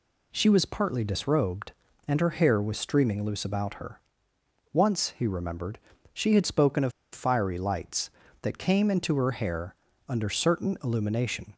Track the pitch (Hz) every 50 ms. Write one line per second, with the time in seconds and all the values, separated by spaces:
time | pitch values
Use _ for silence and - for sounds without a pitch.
0 | _ _ _ _ _ _ - - - 214 208 185 - - - - 208 185 123 123
1 | 110 101 95 - - 139 147 156 113 92 90 101 - - - _ _ _ _ _
2 | _ - 143 151 170 170 - - 170 143 113 104 104 107 104 - - - - 143
3 | 139 117 101 101 104 107 104 - - 98 104 101 101 - - - - - 113 _
4 | _ _ _ _ _ _ _ _ _ _ _ _ _ _ - 147 196 214 196 -
5 | - - - - 127 107 92 87 87 85 85 85 87 95 110 - _ - - _
6 | _ _ _ - - 214 214 208 185 - - - 202 139 - 151 139 127 - _
7 | _ _ - - - 135 127 117 101 95 90 90 92 101 95 85 - - - -
8 | - - _ _ _ - _ _ - 180 - - - 185 190 196 208 208 196 180
9 | - - 151 139 127 127 123 - 117 90 85 82 87 90 - _ _ _ _ _
10 | _ - 135 117 107 101 - - - 165 175 - 208 196 196 - - 123 117 113
11 | 104 104 107 117 123 110 - - - - -